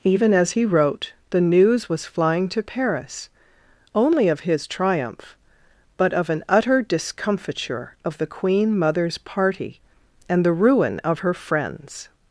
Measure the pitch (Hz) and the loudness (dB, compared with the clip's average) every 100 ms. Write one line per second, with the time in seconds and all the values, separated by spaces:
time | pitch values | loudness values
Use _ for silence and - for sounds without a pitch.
0 | 190 196 220 185 175 226 233 165 147 - | 2 2 4 4 2 0 0 2 2 -2
1 | - - _ 180 175 175 202 240 - 160 | -12 -16 _ 0 4 6 4 2 -2 -8
2 | - - 160 165 185 226 208 254 262 147 | -6 -2 0 0 -2 -6 -6 -4 -4 -4
3 | - - - _ _ _ _ _ _ 208 | -8 -16 -18 _ _ _ _ _ _ 0
4 | 269 330 190 147 175 156 - - 190 175 | 2 4 2 0 -2 -2 -2 -4 0 0
5 | 120 - - - _ _ _ _ _ - | -4 -8 -20 -20 _ _ _ _ _ -2
6 | 185 175 165 156 - 196 233 262 226 165 | 0 0 -2 -4 2 0 2 0 0 -4
7 | - - - 202 - - - 120 127 _ | -4 -8 -4 -4 -4 -10 -8 -8 -10 _
8 | 170 151 156 - 190 190 220 208 156 170 | -8 -6 -8 -2 0 2 2 2 0 0
9 | 170 - - - 190 190 107 - _ _ | -2 -6 -8 0 0 0 -10 -12 _ _
10 | _ _ - 180 175 170 226 269 127 98 | _ _ -2 2 2 4 4 4 2 -2
11 | 156 160 185 180 - 156 110 - - - | -4 -2 -4 -4 -4 -4 -4 -10 -16 -20
12 | - _ _ | -20 _ _